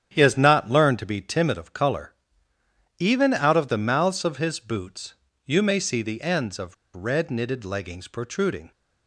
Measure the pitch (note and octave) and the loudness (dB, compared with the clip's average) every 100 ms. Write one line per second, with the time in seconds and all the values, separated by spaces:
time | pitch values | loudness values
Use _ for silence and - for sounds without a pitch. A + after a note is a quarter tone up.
0 | _ - C#3 B2+ C#3+ D3+ G#2 C3+ D3+ A#2+ | _ 4 4 8 6 6 4 4 4 2
1 | G2 G#2 - D#3+ E3 F2+ E2 - C#3+ F2 | -4 -8 -4 -2 -2 -2 -10 -2 -2 -2
2 | D2 _ _ _ _ _ _ _ _ _ | -10 _ _ _ _ _ _ _ _ _
3 | F3+ B3+ C#4 A3+ D3 D#3+ C#3 A2 G#2+ C3+ | 0 2 2 4 4 4 2 -2 0 2
4 | F3+ F#3 F3 C3+ D#3+ D#3+ A2 A2 F#2 - | 0 0 -6 -4 -6 -6 -6 -8 -8 -14
5 | - _ _ _ - D#3+ G#3 G3 - A#2+ | -16 _ _ _ -2 0 2 0 -2 -4
6 | G#2+ A2 D#3+ F3 A2+ - F2+ _ _ F#2 | -4 -6 -2 -2 -4 -8 -12 _ _ -10
7 | G#2 D3 D#3 A#2 A#2+ C3 F#2 G2+ F#2 F2 | -2 -2 -2 -4 -4 -6 -6 -6 -8 -12
8 | - - A#2+ - F#3+ F#2+ E2 _ _ _ | -12 -10 -8 -4 -4 -4 -14 _ _ _